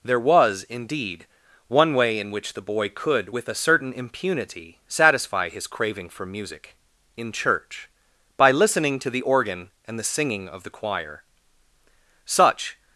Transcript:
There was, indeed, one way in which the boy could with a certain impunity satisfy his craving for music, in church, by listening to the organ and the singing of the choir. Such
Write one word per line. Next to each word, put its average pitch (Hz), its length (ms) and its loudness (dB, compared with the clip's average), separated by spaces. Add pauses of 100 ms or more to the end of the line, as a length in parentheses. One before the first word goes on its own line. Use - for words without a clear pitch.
There 123 160 0
was, 117 440 4
indeed, 110 640 -8 (400)
one 151 260 4
way 117 260 2
in 104 120 -8
which 101 220 -8
the 107 80 -10
boy 104 280 -2
could 110 460 -4
with 120 180 -6
a 110 60 -8
certain 135 380 0
impunity 113 920 -8
satisfy 123 640 2
his 95 180 -10
craving 98 440 -6
for 95 160 -10
music, 95 500 -12 (400)
in 113 160 -8
church, - 560 -2 (480)
by 131 140 8
listening 147 500 2
to 131 100 -4
the 127 120 -4
organ 104 480 0 (160)
and 113 120 -8
the 110 60 -8
singing 107 440 -4
of 87 140 -14
the 101 80 -12
choir. 82 540 -8 (1000)
Such - 540 2 (160)